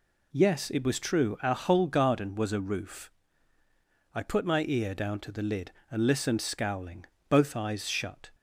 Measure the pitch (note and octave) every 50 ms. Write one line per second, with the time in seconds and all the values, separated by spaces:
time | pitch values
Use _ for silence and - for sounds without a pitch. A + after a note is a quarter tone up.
0 | _ _ _ _ _ _ - C3+ F#3+ G3+ E3 C3+ - - - C#3+ B2+ C3 A#2+ -
1 | - - - E3 C3 G#2 G#2+ - - B2+ B2+ - - - F3+ F3+ F#3 D#3 - D3
2 | C3 C3 A#2+ G#2+ G#2 G2 G2 G#2 A2 G2+ G#2+ G#2 F#2+ F#2+ G#2 F2+ D#2 - - -
3 | - - _ _ _ _ _ _ _ _ _ _ _ _ _ _ _ _ _ _
4 | _ _ _ A2+ A2 - - G#3 - F3 D#3+ D#3 D#3 - D3 B2 A2 F#2+ F#2+ -
5 | G#2 G2+ G#2 G2+ - - G2+ G#2+ G#2 G#2 G#2+ F#2+ F2+ - _ - _ _ A#2 A2
6 | A2+ B2 C#3 C#3 - C#3 A#2 G#2+ - - - - A#2 G2+ G2+ F#2+ F2+ F2 F2 F2+
7 | F2 _ _ _ _ _ C#3+ C#3+ C#3+ C#3+ - A#2+ G#2+ G#2+ G#2+ G2+ - - - -
8 | - G2 G2 _ - - - _